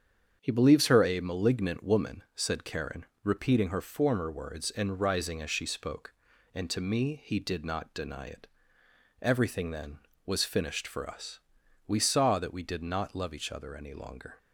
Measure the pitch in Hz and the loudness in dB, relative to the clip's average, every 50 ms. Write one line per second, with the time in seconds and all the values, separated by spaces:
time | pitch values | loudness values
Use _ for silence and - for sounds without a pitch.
0 | _ _ _ _ _ _ _ _ _ - 110 120 123 139 151 147 - - 135 113 | _ _ _ _ _ _ _ _ _ 0 4 6 10 10 10 8 8 8 8 8
1 | 92 87 92 90 87 90 87 92 98 117 127 120 95 87 85 - - 92 107 107 | 8 6 2 0 -2 -2 -2 2 4 4 4 4 0 -2 -2 -4 2 4 4 4
2 | 73 62 - - - _ _ - - - 90 - - - - 82 76 - - 85 | 4 -2 -6 -14 -18 _ _ -6 -2 -2 -2 -4 -4 -8 -6 -6 -6 -6 -8 -12
3 | - _ _ _ _ 101 98 - - - 127 113 101 82 95 90 - - - - | -14 _ _ _ _ 0 0 0 4 4 4 4 4 2 -2 -4 -4 -6 -2 0
4 | 147 147 127 95 82 80 76 69 71 71 - 82 - - - - 104 98 95 92 | 2 2 2 0 -2 -4 -6 -6 -10 -10 -10 -6 -8 -6 -2 -2 -2 -2 0 0
5 | 101 98 95 90 82 85 82 80 78 76 - - - - - - - 80 71 - | 2 2 2 0 -2 -4 -6 -6 -6 -4 -4 -4 -4 -6 -8 -6 -6 -8 -8 -8
6 | _ - _ _ _ _ _ _ _ _ _ 92 92 82 - 95 92 95 110 117 | _ -18 _ _ _ _ _ _ _ _ _ -6 -6 -4 -4 -4 -2 0 0 0
7 | 127 143 151 147 - - 107 98 87 - 92 82 78 80 80 80 78 - _ - | 0 -2 -4 -8 -6 -4 -4 -2 -2 -2 -6 -4 -4 -4 -4 -6 -6 -8 _ -8
8 | 76 71 69 67 - - - - - _ _ _ _ _ _ _ _ _ _ _ | -8 -8 -8 -10 -10 -12 -12 -16 -18 _ _ _ _ _ _ _ _ _ _ _
9 | _ _ _ _ - 117 127 123 120 - - 98 87 82 80 76 76 71 73 - | _ _ _ _ 0 0 2 2 2 0 0 -4 -4 -4 -6 -8 -8 -10 -14 -16
10 | _ _ _ _ _ - 98 90 - - - 104 85 71 - - - - - - | _ _ _ _ _ -4 -2 -2 -2 0 0 -2 0 0 -6 -6 -8 -8 -10 -8
11 | 69 - - - - - - - _ _ _ _ _ _ _ _ _ - 104 107 | -8 -8 -10 -12 -14 -14 -14 -18 _ _ _ _ _ _ _ _ _ -2 0 2
12 | - - - 143 135 127 104 90 87 82 85 92 85 - 90 82 82 85 90 95 | 2 2 4 4 6 6 4 2 0 -4 -6 -8 -6 -6 -6 -6 -4 -2 -2 -2
13 | 101 - - 92 92 87 85 73 - - - 76 73 71 69 73 73 71 71 - | -4 -4 -4 -6 -6 -6 -6 -8 -8 -8 -8 -10 -10 -12 -12 -12 -12 -12 -12 -12
14 | - - 67 65 - - - _ _ _ | -12 -12 -14 -14 -16 -18 -20 _ _ _